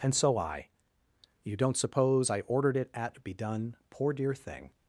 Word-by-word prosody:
"And 135 0 +2
so 140 -3 +5
I. - - -4 0.7
You 105 0 -6
don't 130 +2 +2
suppose 130 -2 +4
I 100 -2 0
ordered 135 +4 +2
it 130 -2 -1
at 120 +3 -6
be 95 - -8
done. 110 +3 -5
Poor 145 +2 0
dear 135 0 -1
thing. 70 - -13
130 Hz, 185 wpm, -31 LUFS, 110-135 Hz, 0.7 s, so